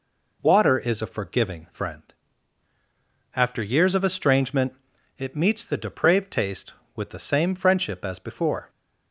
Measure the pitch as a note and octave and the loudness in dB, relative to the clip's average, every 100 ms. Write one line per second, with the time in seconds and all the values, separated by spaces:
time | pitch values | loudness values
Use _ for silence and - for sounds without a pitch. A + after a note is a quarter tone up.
0 | _ _ _ _ D3+ G3 F3+ C3 A#2+ A2 | _ _ _ _ 4 4 4 2 0 -2
1 | A2 - F#2+ B2 G2+ E2 E2 - F2+ D2+ | -4 -6 -2 0 0 -4 -14 -8 -6 -6
2 | _ _ _ _ _ _ _ _ _ _ | _ _ _ _ _ _ _ _ _ _
3 | _ _ _ C3 B2 - G#2 C3 F#3 F3+ | _ _ _ -2 0 0 -2 2 2 2
4 | F#3 - C#3+ C3+ C3 C#3 C3 _ _ _ | -2 0 2 2 2 0 -2 _ _ _
5 | _ _ C3+ D3 F3+ A3 - B2 G2+ - | _ _ -8 0 0 0 -4 -6 -6 0
6 | D#3+ F#3+ G3 - G2 F#2+ - - _ - | 2 2 0 -2 -2 -4 -12 -20 _ -8
7 | G#2 - - C#3+ F3 F#3 F#3 F#3+ - F2+ | -8 -8 -2 0 0 2 2 2 -2 -6
8 | G2 F#2 - - E3 B2 - _ _ _ | -6 -6 -10 -4 -2 -2 -10 _ _ _
9 | _ | _